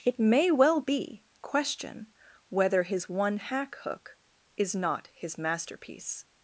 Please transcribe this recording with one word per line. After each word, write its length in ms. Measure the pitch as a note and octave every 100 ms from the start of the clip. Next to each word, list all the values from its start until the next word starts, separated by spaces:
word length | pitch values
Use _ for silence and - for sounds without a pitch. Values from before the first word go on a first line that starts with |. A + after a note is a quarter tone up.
It 160 | - B3
may 320 | A3 A#3+ F4+
well 300 | C#4+ C#4+ D#4+
be 460 | B3+ C#4 - G#3 _ _
question 680 | - G3 F#3 - - - A3 _ - - _
whether 340 | F#3 F#3+ F#3
his 260 | F3 F#3 -
one 280 | F#3 G3+ G#3
hack 400 | - C4 C#4 -
hook 340 | - - - - _ _ _ -
is 180 | F#3+
not 340 | G3 F3+ C3+ -
his 240 | _ E3 -
masterpiece. 880 | D#3+ E3 - - - - - - - _